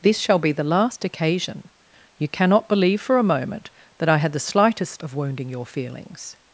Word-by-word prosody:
"This 210 +2 +5
shall 205 -3 +3
be 155 -2 +1
the 150 +1 -3
last 195 +9 0
occasion. 170 -1 -3 0.5
You 150 - -3
cannot 195 +7 +3
believe 200 -1 +3
for 255 +4 +2
a 230 - +2
moment 205 -1 -3 0.3
that 165 - 0
I 155 - +6
had 155 0 -1
the 150 - -3
slightest 205 - +1
of 160 -5 -11
wounding 135 -2 -6
your 125 -1 -9
feelings. 130 0 -11
180 Hz, 195 wpm, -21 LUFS, 150-205 Hz, 0.5 s, I